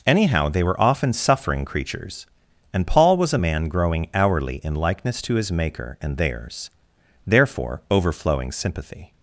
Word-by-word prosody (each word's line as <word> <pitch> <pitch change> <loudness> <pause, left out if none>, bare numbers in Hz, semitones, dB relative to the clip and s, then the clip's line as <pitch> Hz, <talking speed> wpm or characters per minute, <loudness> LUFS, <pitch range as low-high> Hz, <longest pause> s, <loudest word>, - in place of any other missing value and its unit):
Anyhow 175 - +4
they 90 +4 0
were 90 +2 -1
often 125 +2 +3
suffering 115 - +1
creatures; - - -7 0.5
and 90 -3 -1
Paul 165 - +6
was 175 -3 0
a - - +3
man 80 - 0
growing 85 -1 -1
hourly 80 -9 +1
in 75 -1 -5
likeness 95 +10 -2
to 120 - -2
his 110 -4 -1
maker 80 -8 -5
and 70 -3 -6
theirs, - - -5 0.6
therefore 60 0 +2
overflowing 80 -8 0
sympathy. - - -8
85 Hz, 150 wpm, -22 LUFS, 75-115 Hz, 0.6 s, Paul